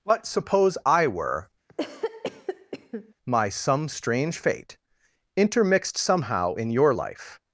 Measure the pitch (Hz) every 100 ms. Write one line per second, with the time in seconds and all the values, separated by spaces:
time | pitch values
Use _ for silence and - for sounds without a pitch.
0 | - 226 - 208 - 196 190 175 135 165
1 | 156 90 67 69 - _ _ - 285 -
2 | 440 440 466 - - - _ - _ 220
3 | 214 _ - 120 104 - - 135 156 -
4 | - 120 156 165 - - - - _ _
5 | _ _ _ - 214 240 196 190 - -
6 | - 185 110 98 90 80 113 117 147 104
7 | 53 - - - _